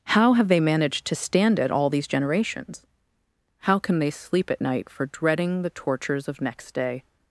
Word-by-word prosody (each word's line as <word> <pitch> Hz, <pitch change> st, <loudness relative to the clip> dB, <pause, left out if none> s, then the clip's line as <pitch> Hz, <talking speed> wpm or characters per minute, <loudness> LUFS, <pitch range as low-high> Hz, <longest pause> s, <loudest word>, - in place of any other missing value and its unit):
How 230 Hz, +4 st, +6 dB
have 235 Hz, -3 st, +4 dB
they 180 Hz, -2 st, +5 dB
managed 155 Hz, -3 st, +1 dB
to 165 Hz, -, -1 dB
stand 200 Hz, +6 st, +2 dB
it 130 Hz, -, 0 dB
all 140 Hz, +1 st, +2 dB
these 145 Hz, 0 st, -2 dB
generations? 155 Hz, +11 st, -2 dB, 0.7 s
How 195 Hz, 0 st, +3 dB
can 185 Hz, -3 st, 0 dB
they 145 Hz, -1 st, 0 dB
sleep 180 Hz, +4 st, -2 dB
at -, -, -3 dB
night 130 Hz, -1 st, -2 dB
for 135 Hz, -, -5 dB
dreading 170 Hz, +5 st, -1 dB
the 175 Hz, -, -3 dB
tortures 140 Hz, -1 st, -4 dB
of 145 Hz, -1 st, -8 dB
next 130 Hz, -3 st, -7 dB
day? 125 Hz, 0 st, -4 dB
155 Hz, 190 wpm, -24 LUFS, 140-185 Hz, 0.7 s, How